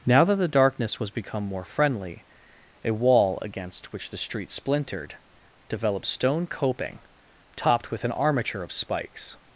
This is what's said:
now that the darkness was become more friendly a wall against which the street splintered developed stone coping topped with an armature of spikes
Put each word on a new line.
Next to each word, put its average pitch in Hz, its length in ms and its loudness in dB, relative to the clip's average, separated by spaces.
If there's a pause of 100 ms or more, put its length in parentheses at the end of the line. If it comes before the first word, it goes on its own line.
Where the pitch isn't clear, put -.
now 127 200 8
that 196 120 2
the 190 100 2
darkness 135 520 2
was 104 120 -4
become 107 320 -6
more 95 220 -6
friendly 107 580 -2 (600)
a 113 80 0
wall 110 500 4
against 95 520 -8
which - 160 -10
the 98 80 -10
street - 320 -6
splintered 131 680 -4 (540)
developed 104 380 -2
stone 156 400 0
coping - 520 -4 (560)
topped - 360 0
with 113 120 -4
an 120 80 0
armature 127 520 0
of 85 80 -6
spikes - 640 -4 (180)